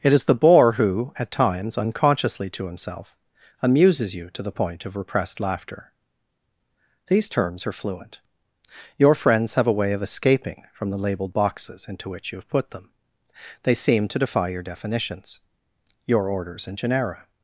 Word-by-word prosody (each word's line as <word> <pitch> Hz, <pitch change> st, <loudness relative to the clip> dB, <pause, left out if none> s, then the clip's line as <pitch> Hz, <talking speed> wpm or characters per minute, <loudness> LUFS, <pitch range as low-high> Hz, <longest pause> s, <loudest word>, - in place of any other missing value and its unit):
It 140 Hz, -1 st, +5 dB
is 145 Hz, -, +6 dB
the 135 Hz, -, +4 dB
bore 155 Hz, -4 st, +8 dB
who, 115 Hz, +2 st, -1 dB
at 125 Hz, -, -5 dB
times, 95 Hz, +4 st, -1 dB
unconsciously 115 Hz, -2 st, +1 dB
to 95 Hz, -, -7 dB
himself, 90 Hz, -1 st, -7 dB, 0.5 s
amuses 130 Hz, -, +4 dB
you 90 Hz, 0 st, -12 dB
to -, -, -9 dB
the 105 Hz, 0 st, -7 dB
point 85 Hz, -3 st, -5 dB
of 95 Hz, -, -10 dB
repressed 100 Hz, -2 st, -2 dB
laughter. -, -, -7 dB, 1.1 s
These 200 Hz, +3 st, +2 dB
terms 90 Hz, +1 st, -2 dB
are -, -, -3 dB
fluent -, -, -10 dB, 0.8 s
your 140 Hz, +1 st, +7 dB
friends 115 Hz, -6 st, +2 dB
have 125 Hz, -2 st, +2 dB
a -, -, +5 dB
way 100 Hz, -2 st, 0 dB
of 100 Hz, 0 st, -3 dB
escaping 130 Hz, +6 st, +1 dB
from 100 Hz, -2 st, -6 dB
the 100 Hz, -, -5 dB
labeled 95 Hz, -2 st, -4 dB
boxes 105 Hz, 0 st, -2 dB
into -, -, -10 dB
which -, -, -8 dB
you -, -, -11 dB
have -, -, -18 dB
put -, -, -2 dB
them; -, -, -16 dB, 0.7 s
they 125 Hz, -, +4 dB
seem 110 Hz, -3 st, +4 dB
to -, -, -3 dB
defy 130 Hz, -9 st, -1 dB
your 90 Hz, 0 st, -7 dB
definitions, 105 Hz, +6 st, -5 dB, 0.7 s
your 105 Hz, -5 st, +1 dB
Orders 90 Hz, -3 st, -6 dB
and 95 Hz, +2 st, -11 dB
Genera. 125 Hz, +1 st, -2 dB
110 Hz, 170 wpm, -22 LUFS, 95-125 Hz, 1.1 s, bore